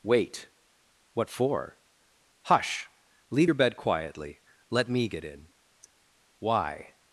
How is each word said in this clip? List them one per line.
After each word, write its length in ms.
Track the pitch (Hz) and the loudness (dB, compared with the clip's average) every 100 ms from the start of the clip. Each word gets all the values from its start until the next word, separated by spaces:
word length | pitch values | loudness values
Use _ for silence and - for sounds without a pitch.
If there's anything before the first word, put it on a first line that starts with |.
"Wait." 460 | 104 120 95 - - _ _ _ _ _ _ | 4 2 2 -6 -16 _ _ _ _ _ _
"What 160 | 117 110 | -4 -4
for?" 500 | - 131 107 65 - _ _ _ _ _ _ | -2 -2 -2 -6 -16 _ _ _ _ _ _
"Hush! 440 | - 180 - - - _ _ _ _ | 2 2 2 -8 -12 _ _ _ _
leave 240 | 127 175 | 2 2
your 80 | |
bed 220 | 139 123 - | 4 2 2
quietly, 640 | 113 82 78 78 76 - _ _ _ | -2 -2 -2 -10 -14 -14 _ _ _
let 200 | 117 120 | -2 0
me 180 | 123 113 | -2 -2
get 160 | 82 | -4
in." 260 | 76 73 78 _ _ _ - _ _ _ _ _ | -10 -16 -20 _ _ _ -20 _ _ _ _ _
"Why?" 560 | 107 113 76 73 - _ _ | 0 0 0 -8 -16 _ _